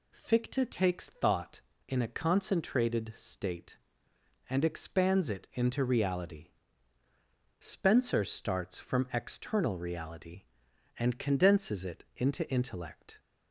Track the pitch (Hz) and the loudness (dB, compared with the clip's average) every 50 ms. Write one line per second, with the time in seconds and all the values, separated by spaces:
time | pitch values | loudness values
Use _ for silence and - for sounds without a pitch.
0 | _ _ _ - - - 226 233 233 - - 262 262 262 - - 185 180 175 - | _ _ _ -20 0 2 2 2 2 0 -2 -2 -2 -2 0 2 2 2 2 0
1 | - - - - - 110 98 87 87 - - - _ _ _ _ _ - 131 127 | -8 -12 -4 2 2 2 2 2 -2 -10 -16 -20 _ _ _ _ _ -4 -2 -2
2 | 120 113 - - - 165 175 202 - - 202 170 - - - 131 117 117 113 117 | -2 -2 -4 -2 0 2 2 2 2 0 -2 -2 -2 0 0 2 2 2 0 -2
3 | 113 113 110 - - - - _ - 95 87 85 - - - _ _ _ _ _ | -2 -4 -10 -10 -10 -10 -8 _ -4 -4 -4 -4 -8 -18 -20 _ _ _ _ _
4 | _ _ _ _ _ _ _ _ _ - 131 135 147 160 - - - - _ 190 | _ _ _ _ _ _ _ _ _ -4 -2 0 0 0 -2 -2 -6 0 _ 2
5 | 180 185 190 196 170 139 101 - - _ - 127 123 123 123 143 135 123 127 117 | 2 4 2 2 2 0 -4 -6 -8 _ -4 0 0 0 0 0 0 2 2 2
6 | 104 95 92 90 90 80 80 76 80 _ _ _ _ _ _ _ _ _ _ _ | 2 2 0 -4 -6 -8 -10 -14 -16 _ _ _ _ _ _ _ _ _ _ _
7 | _ _ _ _ _ _ _ _ _ _ _ _ - - - - - 190 214 247 | _ _ _ _ _ _ _ _ _ _ _ _ -8 -8 -8 0 4 4 6 6
8 | 247 - - 113 98 - - - - - 95 92 87 - - - - - - 127 | 4 4 2 2 2 0 -2 -4 -2 0 0 0 -2 -4 -10 -14 -6 -2 0 0
9 | 131 127 - 120 - - - - - - - 214 175 117 95 85 87 87 87 85 | 0 0 -2 -4 -4 -4 -10 -8 -6 -2 0 0 2 0 0 -2 -2 -4 -4 -4
10 | 80 80 82 80 - 85 85 92 _ _ _ _ _ _ _ _ _ _ _ - | -6 -8 -10 -12 -12 -14 -14 -14 _ _ _ _ _ _ _ _ _ _ _ 0
11 | 120 123 123 127 - 139 143 135 180 196 202 196 - - 107 92 92 92 80 _ | 0 0 0 0 0 0 2 4 6 6 6 4 2 -2 -4 -4 -4 -6 -8 _
12 | - _ _ - 123 139 135 - - - 135 127 123 - - 90 85 78 - _ | -16 _ _ 0 0 0 0 0 -4 0 0 -2 0 -2 -4 -8 -8 -8 -10 _
13 | _ - - - _ _ _ _ _ _ | _ -20 -20 -20 _ _ _ _ _ _